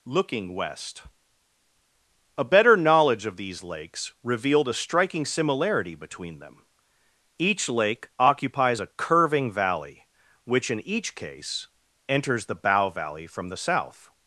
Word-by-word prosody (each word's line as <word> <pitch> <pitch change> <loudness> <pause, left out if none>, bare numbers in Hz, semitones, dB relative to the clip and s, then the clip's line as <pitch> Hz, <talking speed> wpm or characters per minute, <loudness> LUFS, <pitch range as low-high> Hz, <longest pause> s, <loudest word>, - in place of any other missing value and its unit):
Looking 125 - -3
west. 95 - -8 1.3
A - - -1
better 220 +4 +8
knowledge 155 - +4
of 105 -4 -6
these 95 -3 -10
lakes 85 -2 -10
revealed 140 +5 +1
a - - -2
striking 175 -3 0
similarity 135 - -1
between 80 0 -14
them. 75 - -22 0.7
Each 180 0 +1
lake 115 -2 -1
occupies 130 -3 +2
a - - -8
curving 155 -7 +2
valley, 90 -7 -3 0.4
which 125 +1 0
in 110 - -5
each 210 +2 -4
case - - -8 0.4
enters 135 -6 -1
the - - -6
Bow 100 0 +2
valley 80 -1 -9
from 90 +2 -10
the 95 - -11
south. - - -3
125 Hz, 130 wpm, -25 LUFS, 95-155 Hz, 1.3 s, better